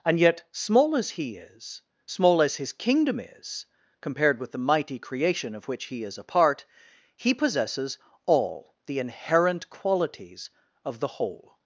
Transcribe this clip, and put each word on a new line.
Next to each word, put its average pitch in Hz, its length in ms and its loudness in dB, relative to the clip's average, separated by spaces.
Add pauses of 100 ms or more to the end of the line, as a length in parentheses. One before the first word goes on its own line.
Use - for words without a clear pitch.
And 165 160 2
yet, 170 320 4
small 285 440 2
as 240 160 -2
he 123 260 -8
is, - 440 -18 (240)
small 180 360 4
as 147 140 4
his 139 180 -8
kingdom 269 460 0
is, - 460 -14 (360)
compared 147 380 0
with 123 120 -8
the - 60 -10
mighty 143 400 0
creation 135 560 -4
of 107 140 -12
which 131 180 -6
he 120 180 -8
is 101 140 -10
a 101 60 -16
part, 156 420 2 (500)
he 247 180 0
possesses 139 640 -2 (280)
all 107 480 2 (140)
the 139 120 -4
inherent 165 680 0
qualities 160 800 -4 (340)
of 120 160 -8
the 139 80 -2
whole. - 580 -8